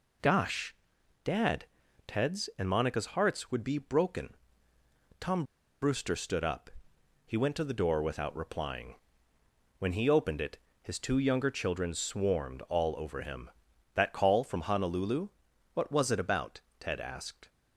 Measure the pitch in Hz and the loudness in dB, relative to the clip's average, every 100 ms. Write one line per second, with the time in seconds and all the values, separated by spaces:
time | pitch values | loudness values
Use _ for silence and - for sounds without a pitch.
0 | _ _ 139 185 113 - - _ _ _ | _ _ 4 4 2 -4 -8 _ _ _
1 | _ _ - 190 233 73 - _ _ _ | _ _ -2 2 2 0 -4 _ _ _
2 | - 104 131 196 - - 95 98 127 117 | -6 0 0 -2 -8 -4 0 2 2 0
3 | - 180 202 - - 123 120 147 - 139 | -2 0 0 0 -4 -4 -2 -4 0 2
4 | 180 - 67 - _ _ _ _ _ _ | 2 -4 -10 -14 _ _ _ _ _ _
5 | _ - - 185 143 _ _ _ 143 131 | _ -10 -2 -2 -2 _ _ _ 0 0
6 | - 87 - 90 80 65 - - - _ | -2 -2 0 0 0 -4 -10 -16 -18 _
7 | _ _ _ 110 139 147 147 117 85 78 | _ _ _ 0 0 0 -4 2 2 4
8 | 78 78 73 69 80 - 73 62 60 - | 0 -2 -4 -6 -8 -4 -4 -6 -10 -18
9 | _ _ _ _ _ _ _ _ 92 92 | _ _ _ _ _ _ _ _ -2 2
10 | 123 151 - 78 76 - _ _ - - | 4 4 4 -2 -4 -8 _ _ -10 -8
11 | - 131 135 131 135 - 98 87 87 80 | 0 2 4 2 0 0 -2 0 -2 -2
12 | - 101 98 85 67 65 - 85 80 76 | -4 0 2 2 0 -10 -2 0 0 -2
13 | 76 67 67 65 64 _ _ _ _ - | -6 -6 -6 -8 -12 _ _ _ _ 0
14 | 98 - 98 104 135 92 80 101 92 87 | 0 4 6 6 2 -4 0 0 0 0
15 | 98 139 202 _ _ _ _ - - 147 | 0 -2 -4 _ _ _ _ -4 0 0
16 | 127 104 98 92 58 - _ _ - 76 | 2 0 2 0 -2 -12 _ _ -6 -4
17 | - - - - - _ _ | -6 -10 -12 -14 -20 _ _